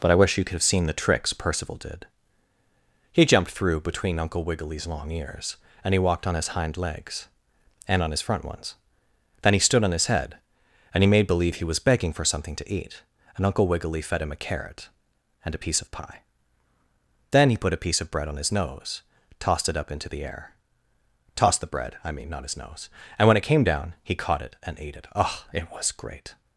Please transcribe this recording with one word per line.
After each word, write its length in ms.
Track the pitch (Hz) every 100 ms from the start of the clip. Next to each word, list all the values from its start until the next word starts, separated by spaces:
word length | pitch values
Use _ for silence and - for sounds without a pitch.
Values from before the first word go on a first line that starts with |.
But 100 | 85
I 40 |
wish 220 | 87 95 -
you 60 |
could 120 | 92
have 140 | 90 -
seen 180 | 95 82
the 60 |
tricks 380 | - - 78 -
Percival 460 | - 85 - - -
did. 300 | - - - _ _ _ _ _ _ _ _ _ _
He 100 | -
jumped 280 | 156 113 90
through 300 | - 92 80
between 380 | 87 - 95 82
Uncle 240 | 80 90
Wiggily's 440 | 82 82 78 78 80
long 240 | 78 73
ears, 460 | 82 71 - - - _ _
and 100 | 95
he 60 | 95
walked 260 | 92 82 95
on 80 |
his 140 | 82 -
hind 260 | 90 80
legs, 520 | 76 87 - - - - _ _ _ _ _ -
and 140 | 92
on 100 | 80
his 100 | 76
front 220 | - 98
ones. 320 | 73 - - - _ _ _ _ _ _
Then 100 | 101
he 60 | 98
stood 240 | - 123
on 80 | 101
his 160 | 85 -
head, 300 | 98 64 - _ _ _ _ _
and 100 | 95
he 40 | 98
made 200 | 104 101
believe 280 | 87 87
he 100 | -
was 140 | 85 80
begging 340 | - 123 85
for 120 | 78
something 300 | 78 78 80
to 180 | 73 -
eat, 300 | 98 - - _ _ _ -
and 80 |
Uncle 220 | 98 104 95
Wiggily 340 | 85 82 80
fed 220 | - 85
him 80 | 76
a 40 |
carrot, 540 | 76 - 98 90 - - _ _ _ _ _
and 80 | -
a 100 | -
piece 200 | - 78
of 100 | -
pie. 300 | - 76 - _ _ _ _ _ _ _ _ _ _ _
Then 180 | 139 139
he 80 | 113
put 160 | 95
a 140 | 82 90
piece 140 | -
of 120 | 80
bread 160 | 78 76
on 100 | 73
his 140 | 71
nose, 500 | 101 82 69 - - _ _ _ _
tossed 280 | - 85 -
it 100 | 78
up 140 | 73
into 160 | 73 -
the 160 | 73
air 280 | 71 - - _ _ _ _ _ _ _ _ -
tossed 240 | 104 -
the 80 | 80
bread, 280 | 69 62 -
I 60 | 82
mean, 200 | 73 60
not 120 | 78
his 160 | 65 -
nose 320 | - - - - - -
and 80 | 107
when 100 | 107
it 60 |
came 200 | - 151
down 300 | 104 73 85 -
he 140 | - 87
caught 260 | - 78
it 140 | 60 -
and 120 | - -
ate 160 | 76 71
it. 100 | -
Oh, 300 | 101 92 - -
it 160 | 85 82
was 200 | - -
great! 420 | - - - - - _